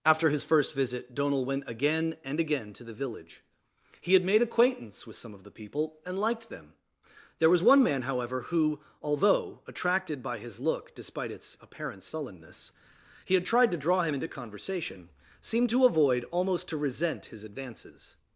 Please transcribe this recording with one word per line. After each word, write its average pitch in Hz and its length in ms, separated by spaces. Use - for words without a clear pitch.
After 156 260
his 143 140
first 151 320
visit 123 380
Donal 139 320
went 139 220
again 156 560
and 139 160
again 139 340
to 120 100
the 113 100
village: 107 500
he 180 120
had 180 120
made 202 160
acquaintance 233 640
with 113 100
some 107 200
of 95 80
the 98 80
people, 143 560
and 185 100
liked 220 320
them. 78 240
There 160 140
was 180 100
one 262 220
man, 143 180
however, 123 480
who, 151 300
although, 143 680
attracted 165 560
by 120 140
his 104 200
look 131 380
despite 120 360
its - 280
apparent 113 440
sullenness, 95 680
he 185 80
had 180 100
tried 233 280
to 170 60
draw 170 260
him 151 120
into 143 160
conversation, 110 800
seemed 233 300
to 254 160
avoid, 139 380
almost 180 440
to 160 80
resent 143 560
his 107 100
advances. 107 760